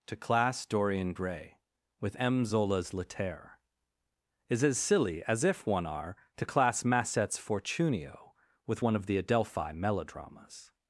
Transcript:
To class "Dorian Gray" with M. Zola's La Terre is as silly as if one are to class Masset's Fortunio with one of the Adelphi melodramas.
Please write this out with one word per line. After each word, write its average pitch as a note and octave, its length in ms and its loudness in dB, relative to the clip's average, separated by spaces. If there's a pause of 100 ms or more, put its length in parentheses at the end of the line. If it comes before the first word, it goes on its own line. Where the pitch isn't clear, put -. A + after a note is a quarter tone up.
To - 80 -6
class A#2+ 500 2
"Dorian G2 480 2
Gray" F2 480 -6 (420)
with G#2 160 -4
M. B2+ 280 2
Zola's G2+ 480 0
La F#2 140 -4
Terre - 520 -8 (880)
is B2 140 2
as C#3 140 2
silly G2+ 460 2
as A2+ 200 0
if F#3 240 0
one F#2 180 2
are D#2 300 -8 (220)
to - 80 -4
class B2 400 2
Masset's A#2+ 520 2
Fortunio - 920 -2 (340)
with A2 180 -2
one A2+ 140 4
of G2+ 100 -2
the G2+ 120 2
Adelphi F#2 560 0
melodramas. - 1000 -6 (180)